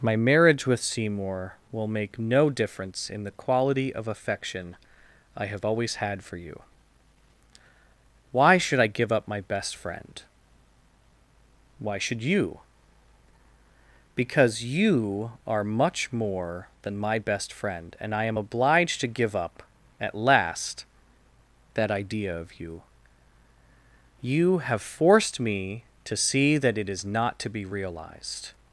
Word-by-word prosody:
My 110 -1 +3
marriage 140 +5 +7
with 125 -3 +2
Seymour 95 -4 -4
will 110 -1 -5
make 105 -2 -4
no 130 +7 +4
difference 105 -7 -4
in 105 -1 -8
the 100 - -11
quality 130 +1 +1
of 110 0 -8
affection 95 -4 -6 0.6
I 100 - -3
have 105 -1 -8
always 110 +2 -1
had 100 -2 -4
for 90 - -13
you. 85 -3 -15 1.7
Why 145 +9 +8
should 155 -6 +2
I 115 - +7
give 115 +3 -2
up 110 - +1
my 105 -1 -5
best 100 +1 -4
friend? - - -12 1.5
Why 105 -2 -5
should 115 +4 -3
you?" 190 +8 0 1.5
"Because 120 -2 +3
you 120 - +1
are 105 -2 -1
much 115 - 0
more 95 -5 -5
than 100 0 -7
my 105 +2 -1
best 100 -2 -3
friend, 85 -5 -8
and 110 0 -5
I 110 +1 0
am 110 -1 -1
obliged 130 +12 +3
to 130 - -1
give 115 -2 -1
up, 85 - -5 0.4
at - - -5
last, - - +3 0.9
that 110 -1 +1
idea 100 -1 -3
of 85 +2 -12
you. 85 0 -13 1.4
You 170 +9 +3
have 115 -9 -2
forced 190 - +5
me 105 0 -4 0.2
to 110 - -5
see 140 +7 +4
that 125 -6 +2
it 105 -2 -4
is 95 0 -5
not 115 +4 -1
to - - -4
be 105 -1 -7
realized. 95 -4 -9
110 Hz, 135 wpm, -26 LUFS, 100-125 Hz, 1.7 s, Why